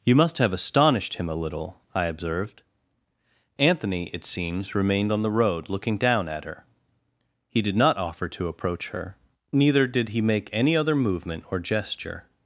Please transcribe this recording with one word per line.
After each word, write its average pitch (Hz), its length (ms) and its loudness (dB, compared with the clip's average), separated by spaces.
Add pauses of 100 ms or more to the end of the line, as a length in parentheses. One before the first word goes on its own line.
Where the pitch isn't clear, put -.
"You 123 120 6
must 160 240 4
have 110 120 4
astonished 139 640 2
him 85 140 -4
a 80 60 -4
little," 78 440 -6 (140)
I 90 120 0
observed. 82 580 -6 (960)
Anthony, 107 540 0
it - 120 -10
seems, 90 480 -4
remained 101 380 2
on 107 100 0
the 110 80 -2
road 104 400 0
looking 98 300 -2
down 120 280 2
at 78 160 -6
her. 78 220 -14 (840)
He 117 120 0
did 101 140 -2
not 131 220 4
offer 87 320 -4
to - 180 -4
approach 87 420 -4
her, 92 260 -8 (360)
neither 139 340 4
did 120 240 0
he 110 120 -2
make 107 300 2
any 131 240 2
other 156 200 2
movement 87 560 -2
or 92 80 0
gesture. 90 680 -6 (200)